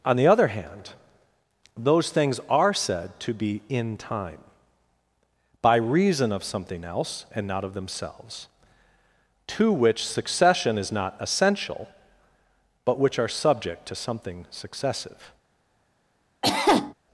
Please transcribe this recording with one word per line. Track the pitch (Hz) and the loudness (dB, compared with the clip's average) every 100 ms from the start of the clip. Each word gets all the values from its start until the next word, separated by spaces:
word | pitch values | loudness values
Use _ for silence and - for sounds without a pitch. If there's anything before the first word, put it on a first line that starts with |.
On | - 123 | 2 4
the | 147 | 6
other | 220 156 | 6 4
hand, | 104 - 101 - - _ _ _ _ _ _ _ - | 0 -10 -16 -18 -20 _ _ _ _ _ _ _ -2
those | 123 165 160 | 4 4 2
things | 165 143 120 - | 0 0 -2 0
are | 139 196 | 2 4
said | 196 - 90 92 - | 2 -2 -4 -6 -10
to | - | -6
be | 110 107 104 - | -2 -2 -4 -4
in | 127 113 104 | -4 -4 -8
time, | - 113 90 78 - _ _ _ _ _ _ _ _ _ _ _ | -8 -6 -6 -12 -20 _ _ _ _ _ _ _ _ _ _ _
by | 117 117 | 4 4
reason | 113 156 202 151 120 | 4 2 2 2 0
of | 98 | 0
something | - 104 92 90 | -4 -8 -6 -10
else | 85 95 160 - - | -6 -6 -6 -8 -8
and | 113 101 | -8 -4
not | 98 | -4
of | 98 | -6
themselves, | 98 95 - 82 - 113 - - _ _ _ _ _ _ _ _ _ - | -8 -10 -10 -10 -12 -18 -18 -18 _ _ _ _ _ _ _ _ _ -14
to | - 220 | 0 2
which | 175 113 110 - | 6 4 4 -4
succession | - - - 180 180 123 107 | -6 -6 4 4 6 0 -2
is | 95 | -2
not | 107 95 - | -2 -4 -6
essential, | 107 - 196 202 - - - _ _ _ _ _ _ _ _ _ | -6 2 2 2 -6 -10 -12 _ _ _ _ _ _ _ _ _
but | - 127 | -2 2
which | 135 - | 2 2
are | 113 | -2
subject | - 156 131 90 85 - | 0 0 0 -2 -10 -12
to | |
something | 95 - 113 98 87 85 | -10 -8 -8 -8 -12 -14
successive. | - 95 - 135 113 - - - _ _ _ _ _ _ _ _ _ _ _ - - - - - - _ | -16 -16 -6 -4 -4 -10 -18 -20 _ _ _ _ _ _ _ _ _ _ _ 0 2 4 2 0 -14 _